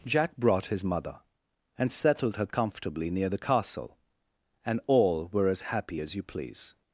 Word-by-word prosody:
Jack 155 +2 +2
brought 105 -6 +3
his 100 -3 -2
mother, 90 -4 -3 0.6
and 130 -1 +1
settled 130 -7 +3
her 105 - 0
comfortably 95 -7 -3
near 95 +2 0
the 100 - -2
castle, - - -1 0.7
and 115 0 0
all 85 -11 +4
were 100 -2 +3
as 95 -1 +2
happy 80 - -4
as 75 +5 -6
you 100 - -5
please. - - -7
100 Hz, 165 wpm, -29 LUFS, 90-120 Hz, 0.7 s, all